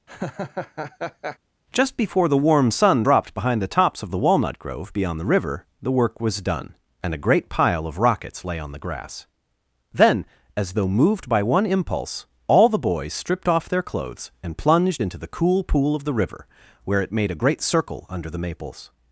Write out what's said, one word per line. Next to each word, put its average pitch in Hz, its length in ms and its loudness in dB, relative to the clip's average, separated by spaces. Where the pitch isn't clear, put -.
Just 262 240 0
before 180 320 0
the 139 80 4
warm 143 340 4
sun 160 320 4
dropped 123 340 2
behind 113 260 -2
the 95 60 -2
tops - 360 0
of 90 80 -8
the 92 80 -2
walnut 131 380 2
grove 69 380 -10
beyond 87 260 -2
the 82 60 -4
river 101 400 0
the 127 100 -2
work 123 280 0
was 107 220 -2
done, 80 340 -4
and 85 100 -2
a 76 120 -6
great 135 240 2
pile 90 360 0
of 78 120 -6
rockets - 480 -2
lay 87 140 -4
on 73 120 -8
the 71 80 -14
grass. - 480 -10
Then, 131 320 4
as 95 180 -4
though 98 140 0
moved 139 400 2
by 110 160 2
one 147 220 2
impulse, 175 640 -4
all 196 220 6
the 208 100 0
boys 82 340 -2
stripped - 360 -4
off 165 200 0
their 180 140 -2
clothes 65 480 -8
and 82 160 -8
plunged 170 460 2
into 95 160 -2
the - 100 -10
cool 180 360 0
pool 147 320 2
of 143 100 -4
the 147 80 -2
river 104 340 -2
where 98 180 2
it 90 100 -4
made 104 180 0
a 82 100 -6
great 135 220 2
circle - 460 -2
under 87 200 -6
the 80 100 -6
maples. 80 540 -8